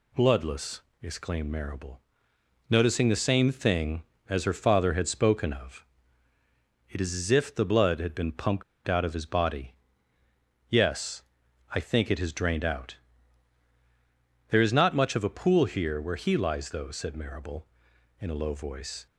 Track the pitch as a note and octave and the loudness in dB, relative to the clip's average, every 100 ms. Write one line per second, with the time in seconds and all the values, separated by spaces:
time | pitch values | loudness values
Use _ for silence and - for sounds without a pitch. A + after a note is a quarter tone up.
0 | _ - B2+ A2+ D#2+ C#2+ - - _ _ | _ 2 4 4 0 -6 -8 -14 _ _
1 | E2+ - - E2 D2+ D#2 D2 C#2 C#2 C2 | -12 -8 -6 -4 -4 -4 -6 -10 -12 -16
2 | _ _ _ _ _ _ _ A2+ A#2 - | _ _ _ _ _ _ _ 4 4 4
3 | B2 G#2 - C3 C3 - A#2 E2+ D#2 E2 | 2 2 2 2 2 2 2 2 0 -4
4 | - _ - F#2+ G2 F2+ A#2+ G2+ F2+ E2+ | -10 _ -4 -2 -2 0 4 4 4 0
5 | E2+ - A2 G#2+ D#2+ C#2 C2+ - _ _ | -2 2 2 2 -2 -6 -12 -18 _ _
6 | _ _ _ _ _ _ _ _ _ - | _ _ _ _ _ _ _ _ _ -6
7 | F#2 F2+ F2+ C3+ C#3+ - F#2 A2+ F#2+ E2 | -4 -4 2 2 2 -2 2 4 4 2
8 | E2+ E2+ E2 - - G2 - _ - F2 | -4 -4 -4 -2 -2 -2 -6 _ -2 0
9 | F2 E2 D#2+ F2+ E2+ D2 C2+ _ _ _ | 0 -4 -4 -2 0 -4 -12 _ _ _
10 | _ _ _ _ _ _ _ A#2 F2+ - | _ _ _ _ _ _ _ 4 4 0
11 | - - _ _ _ _ _ G2 - A#2+ | -10 -14 _ _ _ _ _ -6 0 0
12 | G2+ F2+ F2 - F2 D#2+ E2 C#2 - - | 2 -2 -2 -2 -2 0 -2 -4 -10 -20
13 | _ _ _ _ _ _ _ _ _ _ | _ _ _ _ _ _ _ _ _ _
14 | _ _ _ _ _ A2 A2+ B2 F3 D3 | _ _ _ _ _ 2 4 4 2 2
15 | C3+ A#2+ G2 - F#3 F3+ A#2 G2+ D#2+ D2+ | 0 0 -4 0 2 4 2 0 -2 -4
16 | D2+ - - F3+ F2 D2 D2 D#2+ C#2 - | -6 -4 0 0 0 -4 -6 -8 -8 -8
17 | D#2+ D2+ C#2+ C#2+ C#2+ D2+ - _ _ _ | -8 -8 -10 -10 -10 -12 -14 _ _ _
18 | _ _ F#2+ D2+ D2+ D2 D2 C2+ C#2 - | _ _ -6 -4 -4 -4 -8 -10 -12 -14
19 | - | -16